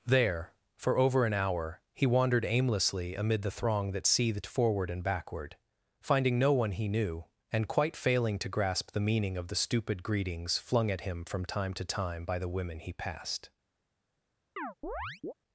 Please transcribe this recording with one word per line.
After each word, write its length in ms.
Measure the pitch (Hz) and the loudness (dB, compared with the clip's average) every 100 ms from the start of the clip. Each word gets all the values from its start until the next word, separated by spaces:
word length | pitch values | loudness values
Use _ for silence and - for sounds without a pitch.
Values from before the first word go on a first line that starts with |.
There, 480 | - 131 110 85 85 _ _ _ | 4 4 4 0 -8 _ _ _
for 200 | - 117 | 0 4
over 280 | 131 127 | 4 4
an 80 | 113 | 2
hour, 480 | 104 98 87 80 82 _ | 2 0 0 -4 -8 _
he 140 | - 131 | 0 4
wandered 360 | 127 127 120 | 4 4 2
aimlessly 680 | 95 117 131 104 - 92 87 | 2 2 2 2 0 0 -4
amid 280 | 90 107 110 | -2 0 0
the 80 | 101 | 0
throng 400 | - 117 104 98 | -2 0 0 0
that 160 | 95 - | 0 2
seethed 400 | - 117 101 - | 2 2 0 -4
forward 420 | - 117 101 90 | 0 2 2 -2
and 140 | 90 | -2
backward, 540 | 90 92 - 82 73 - _ _ _ _ | -2 -2 -4 -8 -8 -14 _ _ _ _
finding 380 | - 135 131 120 | 0 2 4 4
no 140 | 135 | 4
one 180 | 139 107 | 4 2
he 160 | 92 104 | -2 0
knew, 380 | 107 101 82 - _ _ | 0 0 -4 -10 _ _
and 160 | 113 110 | -2 2
quite 280 | - 156 | 2 0
failing 440 | - 131 123 117 101 | 0 2 2 2 -2
to 100 | 98 | -2
grasp 420 | 98 95 92 - | 0 0 -2 -4
the 140 | 104 | 0
meaning 320 | 104 113 101 90 | 2 2 2 -2
of 120 | 87 | -4
the 60 | |
stupid 460 | - - 117 107 98 | -4 0 0 0 -4
greetings 560 | 92 104 92 82 85 - | -2 0 0 -4 -4 -4
flung 320 | - 123 110 | 0 2 2
at 120 | 95 | 0
him 220 | 98 85 | -4 -6
from 220 | 85 92 | -4 -4
time 300 | 92 104 95 | -2 -4 -4
to 100 | 92 | -4
time 400 | 95 - 90 85 | -6 -4 -4 -4
by 140 | 85 90 | -4 -4
the 100 | 90 | -2
women 300 | 92 87 85 | -4 -4 -6
he 140 | - | -10
passed. 580 | - 95 80 - - - _ _ _ _ _ _ _ _ _ _ - 277 - 330 587 1077 - 370 - _ | -8 -8 -8 -8 -10 -12 _ _ _ _ _ _ _ _ _ _ -10 -10 -8 -6 -6 -6 -8 -12 -12 _